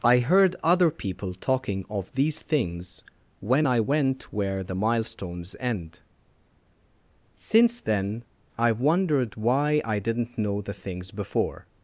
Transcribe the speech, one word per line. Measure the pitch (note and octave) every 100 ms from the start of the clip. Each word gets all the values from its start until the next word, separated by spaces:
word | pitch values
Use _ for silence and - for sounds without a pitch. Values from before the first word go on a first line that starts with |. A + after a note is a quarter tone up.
"I | A#2+ B2
heard | B2 F#3+ F#3+ -
other | D#3+ F3 F3
people | - G2 F2+ F#2+
talking | F2+ - C3 - G2 F#2
of | G#2 F2+
these | C3 D3+ -
things | - D3 F#2 E2+ F2+ - - _ _ _
when | G2+ C#3 D3+
I | A#2+
went | A2 D3+ C3+ C3 -
where | G#2 G2 G2
the | F#2 F#2+
milestones | A2 A#2 A2 - F#2 F2 F2 -
end. | B2+ G#2+ E2 - _ _ _ _ _ _ _ _ _ _ _ _ _
Since | - - A3+ A#3 -
then | - G#2 G2 A2 - _ _ -
I've | A#2 A2
wondered | C3+ F3+ F#3 C#3+ A#2 -
why | A2 C3+ D3 D3+
I | - G#2+
didn't | G#2+ A#2 A#2 -
know | G#2+ G2+
the | G2+
things | F#2+ G2 F2+ F#2
before. | G2 G2 A#2+ F2+ - - _